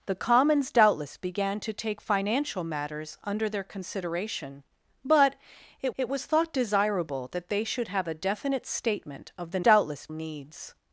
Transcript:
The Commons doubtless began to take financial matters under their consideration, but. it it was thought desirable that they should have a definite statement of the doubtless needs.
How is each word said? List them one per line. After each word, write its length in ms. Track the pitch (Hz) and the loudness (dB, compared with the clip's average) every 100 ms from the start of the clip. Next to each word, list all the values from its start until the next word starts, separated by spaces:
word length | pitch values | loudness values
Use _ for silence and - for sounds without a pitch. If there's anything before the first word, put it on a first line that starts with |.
| - | -6
The 80 | |
Commons 560 | 190 - 240 294 294 262 | -4 4 4 6 2 4
doubtless 460 | 247 214 139 147 - | 6 6 4 -6 -6
began 420 | 185 180 196 208 | -6 -2 -2 -2
to 120 | 226 | -6
take 280 | 202 220 208 | -6 -6 -6
financial 640 | - 196 196 247 294 190 | -2 0 2 0 -2 -4
matters 540 | 165 151 147 151 156 - | -4 -4 -4 -6 -10 -10
under 260 | 208 208 214 | -6 -2 -2
their 140 | 202 | -4
consideration, 1000 | 185 202 180 202 175 170 214 - 139 139 _ _ _ _ | -6 -10 -6 -6 -4 -4 -4 -6 -8 -12 _ _ _ _
but. 300 | 262 302 277 - - - - _ | 2 4 4 2 -20 -20 -20 _
it 120 | 269 208 | -4 -2
it 120 | 233 | -2
was 180 | 269 - | -2 2
thought 260 | 311 330 | 2 2
desirable 760 | 262 220 202 208 196 160 135 127 | 0 2 2 2 0 -2 -4 -4
that 180 | 180 - | -8 -2
they 160 | 202 | -2
should 240 | 220 - 220 | -2 -4 -2
have 200 | 196 170 | -2 -2
a 60 | |
definite 520 | 160 190 208 277 269 - | -2 -2 -2 -2 -2 -4
statement 680 | - 233 208 - 139 - - | -4 -2 -2 -6 -12 -14 -10
of 120 | 170 | -4
the 100 | 180 | 2
doubtless 460 | 202 214 147 143 - | 6 6 4 -6 -8
needs. 640 | 156 160 151 139 - - _ _ | -8 -8 -8 -12 -16 -18 _ _